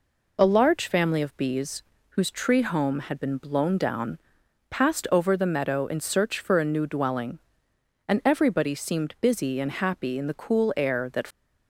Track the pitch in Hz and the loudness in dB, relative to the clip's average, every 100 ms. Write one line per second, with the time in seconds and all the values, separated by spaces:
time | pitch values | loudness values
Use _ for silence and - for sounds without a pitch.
0 | _ _ _ - 190 208 269 339 - 180 | _ _ _ 4 6 8 6 2 0 0
1 | 165 160 147 - 135 131 139 - _ _ | 2 0 -2 -2 -2 -2 -6 -10 _ _
2 | _ - 180 - - 254 226 170 139 139 | _ -2 -2 -2 2 2 2 0 0 -2
3 | - 147 139 135 143 143 160 185 147 113 | -6 -6 -4 -6 -2 0 0 0 0 -2
4 | 120 160 _ _ _ _ _ - 269 - | -6 -8 _ _ _ _ _ 0 0 0
5 | - 180 175 190 185 151 139 139 139 160 | 0 2 2 0 0 0 -2 -2 -2 -4
6 | - 190 214 - - 180 156 151 151 143 | -2 -2 -2 -4 0 2 2 0 -2 -2
7 | 135 127 120 160 _ _ _ _ _ _ | -2 -2 -6 -10 _ _ _ _ _ _
8 | - 208 262 294 294 170 143 143 - 165 | -2 2 2 2 2 2 -2 -4 -4 -4
9 | 151 - 240 233 135 131 139 - 185 180 | -4 0 0 0 -2 -4 -4 -2 -4 -2
10 | 127 127 143 147 - 226 220 - 139 127 | -6 -4 -6 -8 -2 0 0 0 0 -2
11 | 127 120 - _ _ _ | -2 -6 -8 _ _ _